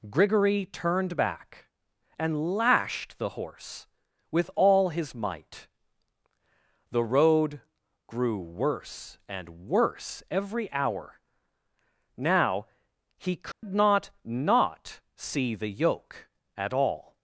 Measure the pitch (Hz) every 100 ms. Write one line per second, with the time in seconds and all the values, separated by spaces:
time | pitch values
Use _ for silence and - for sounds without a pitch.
0 | 107 120 196 208 202 202 185 - 170 185
1 | 185 156 107 80 - - _ _ _ _
2 | _ - 160 151 160 196 233 202 98 -
3 | - - 104 - 85 - - - - _
4 | _ _ _ 160 170 - 196 196 185 160
5 | 151 123 104 78 - - - _ _ _
6 | _ _ _ _ _ _ _ _ _ 120
7 | 117 131 160 156 156 147 _ _ _ _
8 | _ 117 123 104 82 85 143 110 - -
9 | - - - 95 85 85 95 196 226 -
10 | - - - 170 202 226 226 139 135 95
11 | - - _ _ _ _ _ _ _ _
12 | _ - 143 185 123 95 - _ _ _
13 | _ _ - 180 - - 208 202 208 202
14 | - _ 113 120 156 240 95 80 - -
15 | _ - - 151 127 104 107 101 160 104
16 | _ - - _ _ - 98 131 131 76
17 | - _